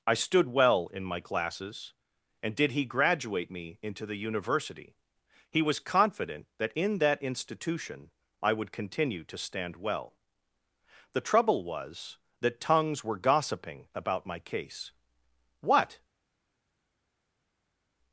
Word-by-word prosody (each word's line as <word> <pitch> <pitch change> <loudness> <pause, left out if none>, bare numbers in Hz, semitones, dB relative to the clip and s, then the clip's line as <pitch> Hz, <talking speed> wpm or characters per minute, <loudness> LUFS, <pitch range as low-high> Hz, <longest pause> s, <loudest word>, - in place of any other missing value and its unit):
I 115 - +6
stood 175 +9 +4
well 125 -8 +5
in 95 0 -8
my 90 -2 -4
classes, 95 +5 -5 0.5
and 110 0 -3
did 145 -1 +4
he 140 +3 0
graduate 120 - +2
me 85 -2 -10
into 105 0 -7
the 105 -1 -6
university 110 -2 -3 0.6
he 160 - +4
was 155 -2 +1
confident 205 +2 +2
that 110 - -1
in 200 +5 +1
that 145 -1 +4
institution 130 - -5 0.3
I 105 +1 +4
would 110 -2 -5
continue 110 - -3
to - - -12
stand 90 -3 -5
well. - - -4 1.0
The - - 0
trouble - - +4
was - - -9 0.2
that 120 -1 0
tongues 155 -3 +3
were 110 -1 -3
gossiping 90 - +1
about - - -3
my - - -7
case. - - -8 0.7
What! - - +4
115 Hz, 125 wpm, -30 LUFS, 100-150 Hz, 1.0 s, I